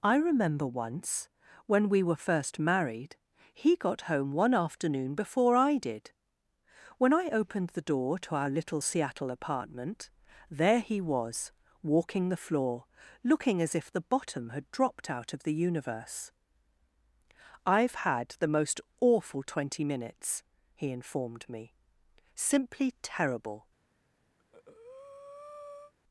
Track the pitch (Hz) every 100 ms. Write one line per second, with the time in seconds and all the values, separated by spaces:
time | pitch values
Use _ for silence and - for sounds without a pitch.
0 | 202 269 330 277 180 147 139 123 113 131
1 | - - - _ _ - - 208 208 196
2 | 175 160 - 165 131 - 156 185 147 113
3 | 139 - _ _ _ - 302 349 185 160
4 | - 147 139 147 226 240 165 - 170 135
5 | 131 143 208 - 240 247 269 285 - 110
6 | - _ _ _ _ _ _ - - -
7 | 254 311 359 220 214 208 180 - 156 139
8 | 127 180 - 147 139 143 - 156 - 175
9 | 139 - 135 123 - 135 - 131 131 226
10 | - _ _ - - 147 175 233 - 208
11 | 170 131 117 - - _ _ _ 151 156
12 | - 196 180 180 - 151 131 120 - _
13 | - - 240 311 - 185 165 165 - 180
14 | - 262 - - 117 131 - - 262 -
15 | - 127 117 147 165 151 175 165 131 110
16 | 113 - - _ _ _ _ _ _ _
17 | _ _ _ _ - - - 202 247 -
18 | 175 123 120 - 156 151 151 - - _
19 | 247 226 - 139 - - 143 - 147 135
20 | 117 _ - - _ _ _ _ 143 123
21 | - 143 123 117 - 117 117 _ _ _
22 | _ _ _ - - 277 254 - 262 _
23 | - - 151 117 110 107 _ _ _ _
24 | _ _ _ _ _ - - 440 466 523
25 | 554 554 571 571 587 587 587 571 587 _
26 | _